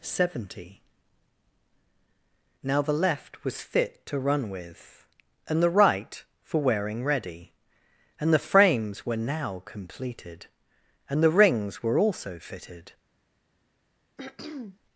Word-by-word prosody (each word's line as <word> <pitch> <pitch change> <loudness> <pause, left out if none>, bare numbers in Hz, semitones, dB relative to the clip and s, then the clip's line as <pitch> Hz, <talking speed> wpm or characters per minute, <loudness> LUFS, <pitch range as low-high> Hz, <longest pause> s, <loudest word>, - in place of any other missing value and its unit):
Seventy 100 - -4 1.8
Now 140 +2 +1
the 150 +1 -1
left 160 -1 -2
was - - -5
fit - - -2
to 145 - -4
run 140 -3 -1
with, 90 -3 -13 0.4
And 160 +1 0
the 170 - +5
right 190 - +3 0.2
for 160 - -2
wearing 110 -4 -1
ready, 95 - -4 0.7
And 160 +2 +1
the 155 - +6
frames 125 - +4
were 115 -1 -2
now 120 - -4
completed, 95 -3 -11 0.6
And 145 +3 -1
the 160 - +6
rings 155 - +4
were 115 0 +1
also 165 - -1
fitted. 85 0 -14
130 Hz, 110 wpm, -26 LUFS, 100-160 Hz, 1.8 s, the